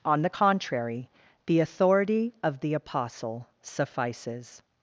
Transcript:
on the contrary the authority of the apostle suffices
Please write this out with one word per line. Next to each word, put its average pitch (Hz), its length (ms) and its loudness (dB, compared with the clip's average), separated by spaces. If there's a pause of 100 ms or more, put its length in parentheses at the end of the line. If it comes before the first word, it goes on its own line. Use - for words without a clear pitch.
on 151 200 2
the 180 80 0
contrary 127 800 0 (360)
the 165 120 4
authority 196 800 2
of 143 200 -2
the 151 120 -2
apostle 120 760 -6 (140)
suffices 123 1000 -6 (200)